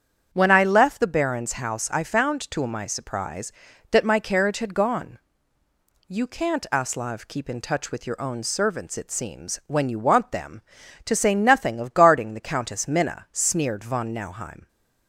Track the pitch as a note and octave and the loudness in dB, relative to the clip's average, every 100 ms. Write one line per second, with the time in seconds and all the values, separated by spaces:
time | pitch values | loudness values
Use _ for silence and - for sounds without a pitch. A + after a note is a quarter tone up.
0 | _ _ _ F#3 F#3 F#3+ F#3+ G#3 C#4 - | _ _ _ 2 6 6 8 6 6 4
1 | A3+ D#3 C3+ B2 A#2 - B2 A2+ - D#3 | 0 2 0 -2 -6 -6 -6 -6 -4 -4
2 | E3 A3 C#4 D4 - - B2 A2+ G2+ - | 0 0 0 -2 -6 -4 -4 -4 -6 -8
3 | - G2+ F2+ E2+ A2+ - - - _ A3 | -6 -6 -6 -8 -12 -16 -20 -20 _ 2
4 | G#3+ A3 - F#3+ G3+ G3+ A3 F#3+ A3 A3 | 4 0 2 2 2 0 -4 0 0 -2
5 | - B2 _ _ _ _ _ _ _ _ | -6 -18 _ _ _ _ _ _ _ _
6 | _ F#3 B3 - E4+ D#4 - C3+ B2+ C3 | _ -6 -6 -4 -2 -2 -2 -2 -2 -6
7 | A#2+ A2+ - D3 C3+ A#2+ - D3 - B2 | -6 -8 -8 -8 -8 -10 -4 -4 -4 -8
8 | - - C3+ A#2+ A2+ - G#3 E3 F2 - | -6 -6 -6 -6 -6 -2 -2 -2 -10 -12
9 | - - A#2 C2 F2 - - D3 C3+ A2 | -8 -8 -8 -10 -10 -10 -2 -2 0 0
10 | A#2 A3+ - F#2 C#2+ G2+ _ - - - | 2 2 2 -10 -10 -18 _ -20 -20 -18
11 | - A3+ G#3+ G3+ A3 C4 C#3+ A#2 A#2+ - | -4 0 2 4 4 4 2 -4 -4 8
12 | E3+ D3 A2 A2 - C3+ A#2 G2+ - D#3 | 8 8 0 -10 -6 -4 -4 -6 0 0
13 | C#3 - - - - E3+ C#3 G#2 A2+ B2+ | 0 -4 -12 -2 0 0 0 -2 -4 -4
14 | A2+ A2+ F#2+ F#2+ D#2+ - - _ _ _ | -2 -6 -8 -10 -14 -14 -20 _ _ _